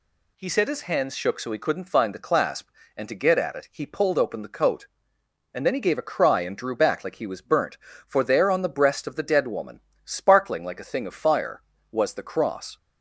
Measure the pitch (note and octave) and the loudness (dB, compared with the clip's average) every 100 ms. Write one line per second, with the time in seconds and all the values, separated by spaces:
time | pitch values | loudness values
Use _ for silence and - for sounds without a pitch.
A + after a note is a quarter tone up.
0 | _ _ _ _ F#3 G#3 G#3+ C#4+ - D#3 | _ _ _ _ -2 0 0 -4 -4 -2
1 | C3+ - B2+ - A#2+ G#2+ - D#3 F#3 C#3+ | -2 -2 -2 -2 -6 -4 -2 -4 0 2
2 | A2+ G2+ - E3 F2+ C2+ - _ _ - | 2 -4 -2 0 0 -6 -14 _ _ -14
3 | - G2+ C#3+ D#3 D#2 D2+ - - C#3+ - | -10 0 2 2 0 -8 -14 -12 -12 -2
4 | G3 D3+ A#2 A2 G#2 - C#3+ D#2 - _ | 0 2 0 -2 -12 0 0 0 -12 _
5 | _ _ _ _ _ B2+ C#3+ C4+ G#3 C#3 | _ _ _ _ _ -2 -2 0 0 -2
6 | - - E3+ G#2 F2 G2 B2+ A#2+ D#3 - | -4 2 4 4 -2 -6 -8 2 2 2
7 | F#2+ - G#2+ F#2 _ D3+ E2 - - - | -8 -8 -8 -8 _ 0 0 -10 -20 -20
8 | _ C3+ B2 C3+ G3 F#3 F3+ C#3 C#3 C#3+ | _ 0 4 4 4 2 -2 2 2 2
9 | - C3 D3 D3 B2+ F#2+ C2+ A1+ _ _ | -8 -8 0 0 0 -8 -10 -16 _ _
10 | - - - G3 - F2 F2 F2+ G2 C3 | -14 0 6 6 6 -6 -6 -10 -6 -6
11 | G2 - D#3 D3 - - _ _ _ A2 | -6 -2 0 2 -2 -10 _ _ _ -2
12 | G2+ - - D#3+ C3 - - - _ _ | -2 -4 -6 -2 -2 -4 -14 -18 _ _